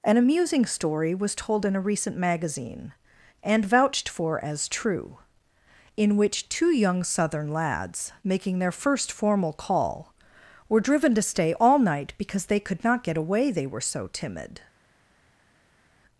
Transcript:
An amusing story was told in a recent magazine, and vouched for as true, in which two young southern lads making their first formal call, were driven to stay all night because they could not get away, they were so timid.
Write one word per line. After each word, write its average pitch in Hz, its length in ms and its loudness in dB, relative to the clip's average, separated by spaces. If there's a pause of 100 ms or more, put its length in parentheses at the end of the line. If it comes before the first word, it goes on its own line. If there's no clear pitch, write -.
An 208 140 4
amusing 294 480 4
story 160 480 -2
was 202 220 -2
told 208 280 -2
in 196 120 0
a 196 60 0
recent 202 360 -2
magazine, 170 760 -4 (500)
and 220 200 2
vouched 247 460 2
for 160 340 -4
as 151 240 -6
true, - 500 -4 (800)
in 208 220 4
which 208 320 0
two 339 260 2
young 185 280 2
southern 151 500 -2
lads 139 580 -4 (120)
making 185 340 -2
their 180 140 0
first - 400 -2
formal 196 420 0
call, - 600 -4 (540)
were 220 140 4
driven 277 320 4
to 214 80 4
stay 165 380 0
all 254 180 6
night 160 400 0
because - 280 -4
they 208 140 0
could 196 240 -6
not 240 200 0
get 165 140 -2
away, 202 340 0
they 156 160 -2
were 117 140 -8
so - 300 -6
timid. 87 500 -10 (1600)